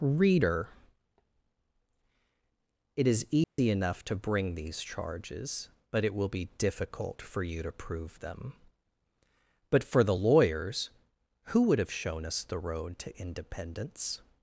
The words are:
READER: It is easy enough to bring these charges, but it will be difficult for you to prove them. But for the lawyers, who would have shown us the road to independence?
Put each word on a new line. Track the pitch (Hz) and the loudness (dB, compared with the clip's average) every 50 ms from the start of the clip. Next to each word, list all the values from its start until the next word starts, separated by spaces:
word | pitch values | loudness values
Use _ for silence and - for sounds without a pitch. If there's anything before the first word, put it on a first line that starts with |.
READER: | 151 139 143 156 196 196 185 170 95 85 85 82 82 - - - - _ _ _ _ _ _ _ _ _ _ _ _ _ _ _ _ _ _ _ _ _ _ _ _ _ _ _ _ _ _ _ _ _ _ _ _ _ _ _ _ _ _ | 2 2 4 6 6 6 6 6 4 4 2 0 -4 -6 -12 -20 -20 _ _ _ _ _ _ _ _ _ _ _ _ _ _ _ _ _ _ _ _ _ _ _ _ _ _ _ _ _ _ _ _ _ _ _ _ _ _ _ _ _ _
It | - 131 | 2 4
is | 127 117 107 - - | 4 4 4 2 2
easy | - 151 160 _ _ - 127 110 | 2 2 2 _ _ 2 2 2
enough | 104 98 95 90 87 - - | 2 2 0 -2 -2 -4 -6
to | - 113 | -6 -6
bring | 101 - 107 107 101 95 92 85 | -4 -2 -2 0 0 0 -2 -4
these | 80 78 80 78 - | -6 -8 -8 -8 -10
charges, | - - - - 85 82 82 87 - - - 80 131 139 - - - - _ _ _ _ | -10 -8 -8 -6 -6 -6 -6 -8 -10 -10 -10 -8 -8 -8 -8 -8 -10 -12 _ _ _ _
but | - 110 104 | -2 0 0
it | 104 98 | 0 0
will | 104 98 98 | -2 -2 -2
be | - 92 87 - - | -2 -4 -6 -6 -4
difficult | - 107 98 - - 95 - - - 104 90 - - | 0 0 0 0 -2 -6 -6 -4 -6 -6 -6 -6 -10
for | - - - 101 92 | -14 -8 -6 -4 -4
you | 85 82 82 | -4 -4 -6
to | 80 82 | -6 -6
prove | - - - - 87 82 80 80 - - | -8 -10 -8 -8 -6 -6 -6 -10 -12 -12
them. | - 80 - - - 127 - _ - - _ _ _ _ _ _ _ _ _ _ _ _ _ _ _ _ _ _ _ _ | -12 -12 -10 -10 -12 -12 -14 _ -20 -20 _ _ _ _ _ _ _ _ _ _ _ _ _ _ _ _ _ _ _ _
But | - 135 - | 2 2 2
for | - - 131 113 | 4 4 4 6
the | 101 | 6
lawyers, | 95 90 98 110 139 160 131 87 78 78 82 95 117 - - - _ _ _ _ _ _ _ _ _ _ _ | 4 4 4 6 8 8 8 6 2 -2 -6 -6 -6 -6 -8 -8 _ _ _ _ _ _ _ _ _ _ _
who | - - 226 | 0 2 4
would | 247 226 156 113 | 4 6 4 2
have | 92 - | 2 -2
shown | - - - 90 80 80 80 | -4 -6 -6 -6 -6 -6 -6
us | 80 - - - | -6 -6 -6 -6
the | - 90 87 | -6 -8 -6
road | 87 85 82 80 80 85 87 - | -4 -6 -6 -6 -6 -8 -10 -10
to | - - - - | -12 -14 -12 -10
independence? | 101 87 82 - 82 _ - - 85 85 82 90 113 165 _ - - - - - - _ _ _ | -10 -8 -8 -10 -10 _ -10 -10 -10 -10 -8 -8 -10 -10 _ -10 -8 -8 -8 -10 -12 _ _ _